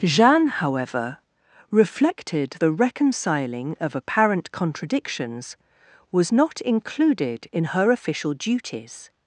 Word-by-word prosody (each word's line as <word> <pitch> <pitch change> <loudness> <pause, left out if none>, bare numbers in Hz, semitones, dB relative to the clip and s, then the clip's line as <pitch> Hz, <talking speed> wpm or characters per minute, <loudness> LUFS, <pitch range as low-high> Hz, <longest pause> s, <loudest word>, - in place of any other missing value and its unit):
Jeanne, 245 - +6
however, 130 - -3 0.5
reflected 215 - +1
the 160 -1 +4
reconciling 155 - -1
of 155 -4 -4
apparent 205 - +1
contradictions 150 - -5 0.6
was 175 -2 +2
not 295 +7 +2
included 235 - -1
in 165 -1 -1
her 190 +7 +2
official 155 -10 -1
duties. 135 - -6
175 Hz, 95 wpm, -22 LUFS, -, 0.6 s, Jeanne